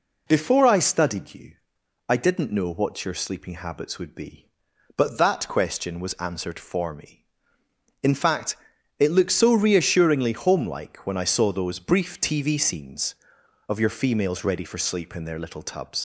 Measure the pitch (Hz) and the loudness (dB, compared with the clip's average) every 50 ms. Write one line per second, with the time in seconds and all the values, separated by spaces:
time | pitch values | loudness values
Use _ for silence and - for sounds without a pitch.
0 | _ _ _ _ _ _ 156 147 - - 254 277 269 247 214 185 - - - - | _ _ _ _ _ _ 2 2 4 4 4 6 6 6 6 4 2 2 2 2
1 | 156 131 - 95 73 - - - 69 73 _ _ _ _ _ _ _ _ _ _ | 2 2 0 -6 -8 -10 -18 -20 -20 -20 _ _ _ _ _ _ _ _ _ _
2 | _ - 123 123 - 180 180 180 151 - 104 101 92 87 82 92 104 - - - | _ 0 0 2 2 0 0 0 -4 -2 0 -2 -2 -2 -2 -2 -4 -4 -4 -8
3 | - 95 87 - - - 98 - - 90 87 - - 85 76 - 85 - - - | -8 -6 -6 -6 -6 -6 -8 -8 -8 -12 -12 -10 -10 -10 -8 -8 -10 -12 -8 -10
4 | 87 76 _ - 76 71 - - _ _ _ _ _ _ _ _ _ _ _ - | -10 -12 _ -12 -14 -14 -14 -20 _ _ _ _ _ _ _ _ _ _ _ -2
5 | 147 156 123 110 165 196 - - - - - 110 95 85 - - - 87 85 87 | -2 -2 2 2 2 2 2 -2 -8 -2 0 0 0 0 -2 -8 -8 -8 -6 -6
6 | 90 92 - - 90 87 87 82 - 87 82 - - - - 90 87 82 76 73 | -6 -6 -6 -6 -6 -6 -6 -6 -8 -8 -10 -10 -14 -8 -6 -4 -4 -4 -8 -12
7 | - - - _ _ _ _ _ _ _ _ _ _ _ _ _ _ _ _ _ | -16 -20 -20 _ _ _ _ _ _ _ _ _ _ _ _ _ _ _ _ _
8 | - 139 139 - - 170 156 120 - - - _ _ _ _ _ _ _ _ _ | 0 0 0 2 2 0 0 0 -4 -10 -10 _ _ _ _ _ _ _ _ _
9 | 143 151 170 185 180 - - - 226 240 240 214 202 214 208 185 151 - - 180 | 2 4 6 4 4 4 4 4 4 6 6 4 4 4 4 4 4 4 4 4
10 | 175 160 151 135 127 117 110 - - 180 190 175 120 87 69 71 78 - - - | 6 6 4 2 2 0 -2 0 2 2 2 2 0 -4 -6 -8 -10 -12 -18 -10
11 | - 95 95 92 90 - - - 113 104 90 95 92 90 90 - - - 165 196 | -8 -4 -4 -2 -2 -2 2 2 2 2 2 0 -2 -2 -4 -6 0 2 2 2
12 | 175 - - - - - 156 151 135 151 151 143 - - 92 78 69 67 67 - | 2 -4 -6 -6 -4 -2 -2 -2 0 0 0 0 -2 -2 -4 -6 -10 -12 -10 -8
13 | - - - _ _ _ _ _ _ _ _ _ _ - 104 104 110 107 - - | -8 -8 -8 _ _ _ _ _ _ _ _ _ _ -6 0 2 2 0 2 0
14 | - 131 117 107 101 92 90 - - 98 92 82 87 - - 90 - - - 90 | 0 0 2 2 0 0 -2 -2 -2 -2 -2 -2 -6 -10 -6 -6 -4 -4 -4 -6
15 | 82 - - 85 82 80 80 80 82 82 - 76 78 - - 73 65 - - - | -6 -6 -10 -8 -8 -6 -6 -6 -8 -8 -10 -12 -12 -10 -10 -10 -12 -8 -8 -8